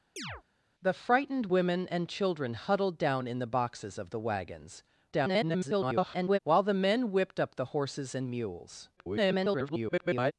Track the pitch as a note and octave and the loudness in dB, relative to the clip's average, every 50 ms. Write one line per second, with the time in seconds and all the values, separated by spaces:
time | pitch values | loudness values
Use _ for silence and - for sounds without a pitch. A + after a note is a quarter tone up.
0 | _ _ _ - A#3 D3+ - - _ _ _ _ _ _ _ _ - F#3 F3+ - | _ _ _ -14 -12 -12 -12 -14 _ _ _ _ _ _ _ _ 0 0 0 0
1 | - - B3 C4 C#4+ - C4+ C4 A3+ F#3 F#3 F#3 F3+ F3+ F3 F3+ F#3 - - F3 | 2 4 4 4 4 0 -4 -4 0 2 4 4 4 4 0 0 -2 -2 -2 -2
2 | F3 - - - G3+ F#3+ F3 D3+ C#3 A#2+ A#2 G#2 - - G3+ F#3+ G3 F#3+ E3+ - | -2 -2 -2 -2 0 0 0 0 -2 -4 -4 -6 0 0 2 2 2 -2 0 0
3 | E3+ C#3+ C3+ C3 B2+ A#2+ A#2+ B2 B2 A2+ A#2+ B2+ A#2+ A#2 - - - G2+ - - | 0 2 2 0 -2 -4 -4 -4 -4 0 0 0 0 0 -4 -10 -12 -10 -8 -10
4 | G2 F2 - A2+ G#2+ A#2 G#2 G2 F2+ E2 F2 D#2 D2 D#2+ - - _ _ _ _ | -10 -8 -8 -4 -2 0 -2 -2 -2 -6 -12 -14 -14 -18 -18 -20 _ _ _ _
5 | _ _ - D#3+ C3+ - F#3 G#3 - D#3+ E3 F#3 F#3 C#3 - G3 - C3 A#2 F#3 | _ _ 0 0 0 2 2 2 2 2 0 0 0 0 0 0 2 2 2 0
6 | F3+ - - F3+ F3+ F3+ G3+ G3 _ D3 D#3+ F3+ G3 G#3 G3+ F#3+ F#3+ G3 G#3+ B3+ | 0 0 -2 -4 0 2 2 2 _ 4 4 4 4 2 0 2 4 2 2 2
7 | B3+ G#3+ F#3 F#3+ F#3+ - - - D3 - - - B2+ - - D3+ C#3 C3 - C#3+ | 0 0 2 0 0 0 0 -2 -2 -2 -2 -6 -6 -2 0 -2 -2 -2 -4 -8
8 | C#3 B2+ - C3 C3 B2+ B2 A#2+ A#2 G2+ F2 E2 - - - - - _ _ _ | -8 -6 -6 -6 -4 -4 -4 -4 -4 -4 -6 -8 -12 -16 -18 -20 -20 _ _ _
9 | - E3+ G3+ A3+ G#3 F#3+ F#3 F#3+ F#3+ G#3 G3 C3+ C3+ C#3 D3+ A2+ A2+ G#2+ - F3 | -8 -4 0 2 2 2 2 2 2 2 0 0 -2 -2 -2 -4 -2 0 -2 0
10 | - - - B2 - C#3+ - | 0 0 0 2 0 0 2